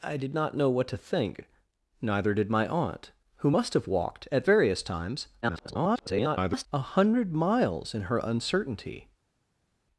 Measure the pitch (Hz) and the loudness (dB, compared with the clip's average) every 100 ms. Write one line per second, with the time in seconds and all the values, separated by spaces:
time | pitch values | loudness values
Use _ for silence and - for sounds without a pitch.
0 | - 151 135 156 156 139 139 127 123 - | -6 -4 -2 -2 -2 2 4 4 0 -4
1 | - 185 104 - - _ _ _ _ _ | -2 0 0 -4 -16 _ _ _ _ _
2 | 113 101 104 104 104 110 107 170 117 - | -2 2 2 2 2 2 2 0 -2 -4
3 | - _ _ _ 143 175 240 147 - 92 | -14 _ _ _ 2 2 2 -2 0 -2
4 | 82 - - 135 185 214 123 92 - 87 | -2 -8 -2 0 4 4 4 0 -4 -6
5 | 87 127 - _ - 80 - - 180 226 | -6 -8 -10 _ -4 -4 -6 -2 0 0
6 | - 107 131 143 92 - - 139 131 - | -2 0 0 0 0 -2 -4 -4 0 2
7 | 208 240 202 156 170 240 160 80 - 110 | 4 4 0 0 2 2 2 -2 -6 -6
8 | 92 113 - 117 - 185 208 104 98 - | -2 -2 0 -2 0 -2 -2 -8 -10 -12
9 | - _ _ _ _ _ _ _ _ | -16 _ _ _ _ _ _ _ _